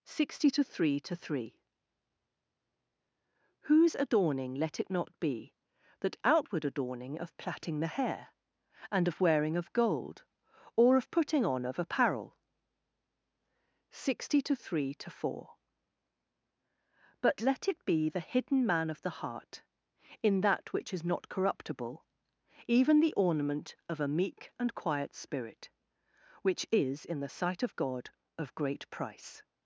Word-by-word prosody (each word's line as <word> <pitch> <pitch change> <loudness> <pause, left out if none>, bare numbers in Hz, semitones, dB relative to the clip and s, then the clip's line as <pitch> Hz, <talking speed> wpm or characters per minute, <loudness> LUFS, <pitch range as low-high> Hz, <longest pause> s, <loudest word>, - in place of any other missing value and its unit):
Sixty 300 -1 +2
to 285 +1 +3
three 150 - +1
to 175 - -6
three 140 -9 -6 2.1
Whose 320 +2 +8
adorning 155 - +1
let 155 +2 -2
it - - -2
not 180 -2 -3
be - - -3 0.5
that - - -2
outward 205 - +4
adorning 135 0 -4
of 170 0 -9
plaiting 155 -3 -5
the 165 +1 -2
hair, 270 - -2 0.6
and 190 -3 +3
of 175 +1 -2
wearing 155 -2 +4
of 175 0 -3
gold, 235 -1 0 0.5
or 245 +3 +8
of 260 - -2
putting 310 -6 +2
on 130 -1 0
of 130 +1 -4
apparel; 175 -1 +1 1.5
sixty 280 +1 0
to 285 +1 +1
three 150 - -3
to - - -11
four - - -6 1.7
But 275 - +3
let 270 - +1
it 390 - -4
be 155 -1 +2
the 175 0 -4
hidden 255 +1 +2
man 165 -5 +2
of 155 - -7
the - - -5
heart, - - -9 0.6
in 200 -4 +4
that 200 -1 +2
which - - -3
is 175 -3 -4
not 175 0 -2
corruptible, 155 -8 -3 0.6
even 260 +6 +7
the 315 0 +4
ornament 150 -6 0
of 165 -2 -5
a 145 -1 0
meek 175 +7 -2
and 240 -1 0
quiet 145 -9 -2
spirit, 125 -6 -8 0.7
which 190 0 +1
is 145 -10 +2
in 170 -4 -4
the 140 0 -5
sight 180 - -3
of 245 - -2
God 130 -2 -3 0.3
of 160 -6 -7
great 140 -2 -3
price. - - -9
170 Hz, 140 wpm, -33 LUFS, 145-240 Hz, 2.1 s, Whose